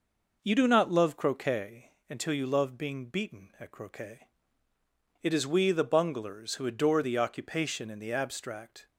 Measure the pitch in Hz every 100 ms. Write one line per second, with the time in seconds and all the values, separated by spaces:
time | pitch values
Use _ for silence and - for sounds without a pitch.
0 | _ _ _ _ 196 220 254 233 190 170
1 | 165 - 147 131 - 117 101 117 - _
2 | _ 135 160 147 131 139 139 123 147 139
3 | 123 185 214 104 95 _ 110 - 104 -
4 | 104 113 _ _ _ _ _ _ _ _
5 | _ _ 170 156 135 175 190 165 131 160
6 | 170 127 107 101 110 - 127 113 151 156
7 | 135 120 117 - - 160 156 - 113 107
8 | 110 123 135 - 131 107 113 - -